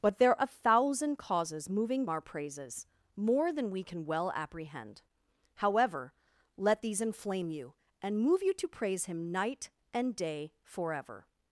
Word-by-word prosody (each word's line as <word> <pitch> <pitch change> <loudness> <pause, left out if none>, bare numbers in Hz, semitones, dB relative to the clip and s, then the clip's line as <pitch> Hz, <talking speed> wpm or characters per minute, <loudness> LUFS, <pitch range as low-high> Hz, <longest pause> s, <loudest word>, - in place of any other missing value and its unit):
But 210 -1 +4
there 250 +1 +7
a 270 - +3
thousand 270 +4 +4
causes 165 -6 -2
moving 230 +7 +1
Our 160 -1 -1
praises, 145 -6 -8 0.3
more 250 +11 +3
than 275 - -2
we 190 0 -4
can 170 -2 -9
well 165 +4 0
apprehend. 150 -8 -8 0.5
However, 200 - +2 0.4
let 210 +2 +4
these 220 -2 -1
inflame 200 -5 -3
you, 145 -4 -8 0.3
and 205 +2 -1
move 345 - +4
you 385 0 +4
to 370 -1 -4
praise 190 - -2
Him 170 -2 -6
night 200 +9 -2 0.2
and 245 0 0
day 155 -4 -5
forever. 160 -6 -6
195 Hz, 150 wpm, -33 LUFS, 160-240 Hz, 0.5 s, there